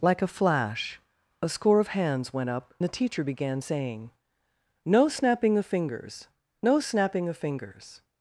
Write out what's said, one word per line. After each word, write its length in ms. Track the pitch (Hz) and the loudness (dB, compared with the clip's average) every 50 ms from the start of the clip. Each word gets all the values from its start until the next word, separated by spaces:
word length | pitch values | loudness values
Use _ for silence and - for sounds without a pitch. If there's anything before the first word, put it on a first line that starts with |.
| 160 | 4
Like 200 | 175 185 - 196 | 2 2 2 -2
a 40 | |
flash 720 | 180 - - 196 180 156 139 117 104 110 - - - - - _ _ _ _ _ _ _ _ - | -4 0 0 2 2 4 2 0 -2 -4 -6 -8 -10 -12 -16 _ _ _ _ _ _ _ _ -6
a 60 | 165 | -6
score 300 | - - - 214 208 208 | -6 0 4 6 6 6
of 100 | 208 - | 4 2
hands 420 | - 202 180 156 139 131 123 - | -2 -2 0 0 0 -2 -4 -4
went 200 | - 131 127 123 | -4 -4 -2 -2
up, 200 | 123 123 - _ _ _ | -4 -4 -6 _ _ _
the 120 | 175 170 - | -4 -4 -2
teacher 280 | - 254 240 - - | -2 -4 -2 -2 -2
began 400 | 151 139 135 - 143 135 131 135 | -4 -4 -2 -4 -4 -2 -2 -4
saying: 500 | 131 - 160 143 135 123 113 110 110 117 _ _ _ _ _ _ _ _ _ _ _ _ _ _ _ | -4 -4 -4 -2 -2 -4 -6 -8 -12 -16 _ _ _ _ _ _ _ _ _ _ _ _ _ _ _
"No 220 | 156 190 233 285 | 4 4 6 4
snapping 500 | 311 - - 269 247 240 240 - 214 214 | 4 2 0 2 2 2 4 2 2 2
of 80 | 208 196 | 2 0
fingers, 640 | - - 180 170 143 - - - 101 - - - _ _ _ _ _ _ _ | 0 -2 -2 -2 -2 -6 -8 -10 -14 -16 -18 -20 _ _ _ _ _ _ _
no 200 | - 233 277 302 | 2 2 2 2
snapping 480 | 285 - - 208 196 190 - 185 175 170 | 2 0 0 0 0 0 0 -2 -4 -4
of 80 | 160 | -6
fingers." 640 | - - 151 139 131 117 101 - - - - - - _ _ _ _ | -4 -6 -6 -4 -6 -8 -12 -16 -20 -20 -20 -20 -20 _ _ _ _